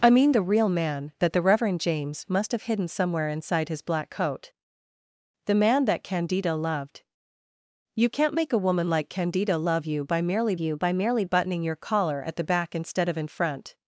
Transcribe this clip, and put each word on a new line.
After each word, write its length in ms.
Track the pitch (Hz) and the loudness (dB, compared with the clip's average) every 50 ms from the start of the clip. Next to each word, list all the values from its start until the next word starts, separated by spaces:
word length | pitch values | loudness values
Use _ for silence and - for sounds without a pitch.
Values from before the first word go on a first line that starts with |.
| - | 8
I 60 | 240 | 8
mean 220 | 240 254 277 294 | 6 8 6 4
the 100 | 277 220 | 4 2
real 280 | 180 180 208 220 220 196 | 2 2 2 2 2 2
man 420 | 175 170 165 156 147 139 139 147 _ _ | 0 0 0 -2 -2 -4 -8 -10 _ _
that 140 | 180 165 - | 0 2 2
the 80 | 185 | 2
Reverend 400 | 170 190 202 220 240 208 185 165 | 4 4 4 4 2 -2 -2 0
James 440 | - 175 156 151 143 143 147 - - - | 0 -2 -2 -2 -4 -6 -8 -10 -6 -2
must 220 | 185 190 214 - - | -2 -2 0 0 -4
have 100 | 214 - | -4 -2
hidden 240 | - 226 202 180 | -4 -2 -2 -2
somewhere 400 | 165 - - 185 180 170 160 156 | -4 -2 -2 -2 0 0 -2 -2
inside 420 | 151 151 156 - - 180 160 160 160 | -2 -4 -6 -4 -2 -2 -2 -2 -2
his 120 | 165 147 | -6 -6
black 280 | _ - 165 156 - _ | _ -4 -4 -4 -4 _
coat 440 | - - 190 151 135 - - - _ _ _ _ _ _ _ _ _ _ _ _ _ _ _ _ _ _ _ - | -6 -4 -2 -2 -4 -6 -12 -20 _ _ _ _ _ _ _ _ _ _ _ _ _ _ _ _ _ _ _ 2
the 60 | 208 | 4
man 300 | 208 208 214 247 285 277 | 4 4 4 4 4 2
that 180 | 220 180 - - | 2 0 -2 -2
Candida 520 | - 196 175 170 165 185 190 - 175 160 | -4 -2 -2 -2 0 -2 -2 0 -2 -2
loved. 460 | 156 156 165 160 147 139 - _ - _ _ _ _ _ _ _ _ _ _ _ _ _ _ _ _ _ _ _ | -2 -2 -2 -4 -4 -6 -10 _ -20 _ _ _ _ _ _ _ _ _ _ _ _ _ _ _ _ _ _ _
You 120 | 220 226 | 0 0
can't 280 | 240 - - 302 302 - | 0 2 0 0 2 2
make 180 | 330 320 - - | 0 0 2 0
a 40 | 208 | 0
woman 280 | 185 185 180 180 170 | 2 2 2 2 2
like 220 | 175 170 156 151 _ | 2 0 0 -2 _
Candida 480 | - 190 175 175 165 180 202 202 175 | -4 -2 -2 0 0 0 0 0 0
love 300 | 160 160 180 165 165 147 | 0 0 0 0 0 0
you 180 | 156 151 147 143 | -2 -2 -2 -2
by 160 | 143 170 170 | 0 -2 0
merely 340 | 170 175 185 214 233 226 190 170 | 0 0 0 0 0 -2 -2 -2
you 160 | 165 160 151 | -2 -2 -2
by 160 | 151 - 175 | 0 0 0
merely 320 | 180 185 190 226 247 240 196 | 0 0 0 0 0 0 0
buttoning 380 | 180 - 180 - 185 180 170 | 2 0 0 0 0 -2 -2
your 140 | 165 160 160 | -2 -2 -4
collar 480 | _ - - 220 214 190 160 143 139 - | _ -4 -2 0 0 0 0 -2 -4 -6
at 140 | 165 - | -6 -6
the 60 | - 156 | -6 -2
back 300 | - 180 175 175 - - | -2 -2 -2 -2 -4 -6
instead 340 | 165 165 - - - 175 | -8 -8 -4 -2 -2 -2
of 120 | 175 160 165 | 0 -2 -4
in 80 | 156 | -6
front. 480 | 151 - - 175 160 143 135 - - - _ _ _ | -8 -4 -4 -4 -4 -4 -8 -12 -18 -20 _ _ _